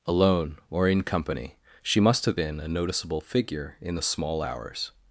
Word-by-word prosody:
Alone, 85 -4 +4
or 90 +3 +3
in 95 0 +4
company, - - -4 0.2
she 110 - +4
must 115 +5 +6
have 115 - +1
been 75 -1 -3
a 80 - -8
noticeable 85 -2 -2
figure 75 - -3
in 85 0 -5
the 85 - -5
small 80 +1 0
hours. - - -5
85 Hz, 175 wpm, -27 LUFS, 80-95 Hz, 0.2 s, must